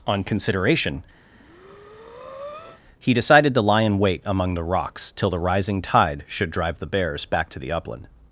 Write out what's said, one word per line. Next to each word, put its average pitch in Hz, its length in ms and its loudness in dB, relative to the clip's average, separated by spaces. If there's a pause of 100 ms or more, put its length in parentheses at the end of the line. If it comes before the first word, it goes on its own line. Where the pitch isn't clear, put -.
On 101 160 0
consideration, 95 800 0 (1900)
he 127 160 0
decided 147 400 6
to 127 80 4
lie 104 180 4
in 104 180 2
wait 98 260 2
among 92 300 0
the 85 80 -4
rocks 85 540 -4
till - 140 0
the 90 80 -2
rising 98 420 0
tide 80 460 2
should 92 240 -4
drive 82 280 -4
the - 80 -10
bears 78 380 -2
back 82 260 -2
to - 80 -10
the 67 140 -8
upland. 62 360 -8 (240)